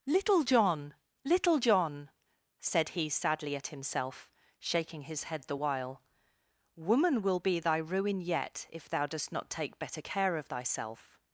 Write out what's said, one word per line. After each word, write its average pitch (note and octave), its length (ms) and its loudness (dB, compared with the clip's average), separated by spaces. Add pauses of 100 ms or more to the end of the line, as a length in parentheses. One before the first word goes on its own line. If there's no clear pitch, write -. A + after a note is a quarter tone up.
"Little F4+ 360 4
John! F3+ 520 2 (280)
Little E4 360 4
John!" E3 500 2 (500)
said - 300 0
he D#3 180 -2
sadly D#3 480 -2
at C#3 120 -8
himself, C3+ 640 -6 (280)
shaking E3 420 -2
his D3+ 220 -6
head D#3 200 -6
the C#3+ 120 -4
while, C3+ 480 -2 (760)
"woman A#3+ 460 4
will F#3 180 2
be F3+ 200 2
thy D#3+ 180 2
ruin F#3+ 440 0
yet, E3 480 -4
if - 180 -12
thou D3 180 0
dost - 260 -6
not - 180 -6
take - 280 -6
better D3 240 -8
care F#3+ 360 0
of D3+ 120 -4
thyself." B2 720 -8 (140)